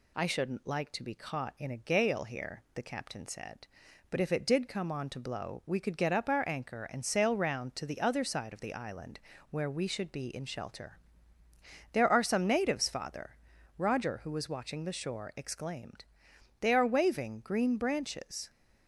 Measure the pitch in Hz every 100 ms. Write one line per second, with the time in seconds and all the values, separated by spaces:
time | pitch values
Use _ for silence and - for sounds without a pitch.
0 | _ - 170 - 131 127 - 143 143 -
1 | 120 110 - 156 131 - 139 117 - 175
2 | 233 123 110 120 - - _ - - 110
3 | - 104 85 - 50 - - - - -
4 | _ 170 180 - 147 262 247 202 175 147
5 | 139 135 123 117 90 123 - 185 202 165
6 | 165 185 233 277 - 143 127 117 110 131
7 | - 208 214 220 170 135 123 - 147 151
8 | 233 262 247 151 110 104 113 - 117 92
9 | 82 - - - - 151 147 143 190 -
10 | 175 139 127 - 135 - - - - -
11 | - - - - - - - - - 220
12 | 240 226 226 202 185 294 359 123 - 127
13 | 73 - - - - - - - 190 262
14 | 185 101 156 156 147 139 120 151 165 180
15 | 143 113 104 - - - 156 156 117 -
16 | - _ - - - _ 220 247 247 254
17 | 247 - 117 110 - 208 247 233 240 294
18 | 277 - - - - _ _ _